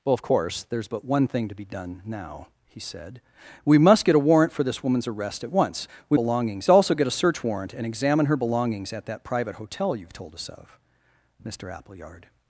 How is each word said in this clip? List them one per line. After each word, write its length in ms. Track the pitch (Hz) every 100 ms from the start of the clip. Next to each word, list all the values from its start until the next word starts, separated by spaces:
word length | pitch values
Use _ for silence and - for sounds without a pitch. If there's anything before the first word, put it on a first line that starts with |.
"Well, 80 | -
of 100 | 123
course, 440 | - 127 85 - -
there's 180 | 117 107
but 160 | 107
one 240 | 123 139 131
thing 200 | 123 107
to 80 | 98
be 100 | 98
done, 360 | 95 90 90 98
now," 420 | 110 80 76 - _ _
he 100 | 110
said. 400 | - 85 85 127 _ _ - - -
"We 120 | 147
must 280 | 165 220 -
get 100 | 151
a 40 |
warrant 340 | 143 160 160
for 100 | -
this 180 | 131 117
woman's 260 | 135 127 117
arrest 360 | 104 101 -
at 80 | 123
once. 360 | 185 120 - - - _
We 100 |
belongings 560 | 147 117 120 117 98 131
also 260 | 185 190
get 120 | 151 131
a 100 | -
search 260 | 180 156
warrant 300 | 117 101 95
and 120 | -
examine 420 | 117 107 139 151 147
her 100 | 147
belongings 560 | 120 117 120 104 95
at 140 | 110 -
that 180 | 107
private 320 | - 120 113 92
hotel 380 | 107 - 196
you've 180 | 120 87
told 200 | - 85
us 140 | 80 -
of, 300 | - - _ _ _ _ _ _ _
Mister 260 | 113 - 95
Appleyard. 580 | 85 - 92 80 90 87 _